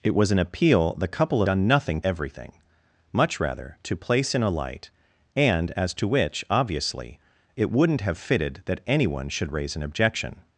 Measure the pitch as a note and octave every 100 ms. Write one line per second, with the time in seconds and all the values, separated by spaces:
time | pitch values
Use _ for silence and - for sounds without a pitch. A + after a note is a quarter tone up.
0 | A2 F2+ G2+ G2 E2+ - E3 G#2 E2 -
1 | F#2 - D#3+ B2+ G2 F#2+ G2+ C#3+ - D#2
2 | F#2+ E2+ C#2 - A#1+ _ _ _ _ _
3 | _ A2+ D#3+ - D2 B1+ B1+ - - F2
4 | - B2+ C3+ C3 A2 E2 C2 C2 - _
5 | _ _ _ - C#3 E2+ E2+ - F2+ -
6 | G#2 C3+ D#2+ - - G#2+ B2 D2+ - C2+
7 | A#1+ C#2 _ _ _ - G#2+ A#2 E3 C#3+
8 | G2 E2 - A#2+ D2 C2+ - F2+ - D3
9 | G#2 C#2 C#2 - D#2+ D2 C#2+ D#2+ D2+ D2
10 | A2+ - B1 - _